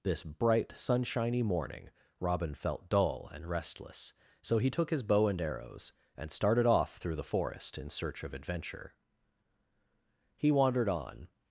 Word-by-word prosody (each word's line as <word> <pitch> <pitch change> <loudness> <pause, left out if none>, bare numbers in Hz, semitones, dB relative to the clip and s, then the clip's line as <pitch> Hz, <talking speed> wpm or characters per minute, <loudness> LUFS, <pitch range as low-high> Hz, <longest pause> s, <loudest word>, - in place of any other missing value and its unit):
This 90 -5 0
bright 110 +9 +2
sunshiny 125 -1 +1
morning 90 -8 -3 0.3
Robin 90 -4 -1
felt 90 - -5
dull 100 -1 +2
and 75 +2 -11
restless, 85 -1 -4 0.3
so 115 - +2
he 130 +4 +2
took 165 +3 0
his 155 -6 0
bow 105 0 +5
and 100 -3 -1
arrows, 75 -7 -3 0.3
and 80 - -8
started 110 +8 +4
off 115 - +4
through 85 -2 -4
the 75 - -5
forest - - -2
in - - -8
search - - -3
of 70 - -8
adventure. 80 +5 -7 1.4
He 150 - +4
wandered 130 -5 +4
on 80 -9 -4
100 Hz, 150 wpm, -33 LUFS, 80-120 Hz, 1.4 s, bow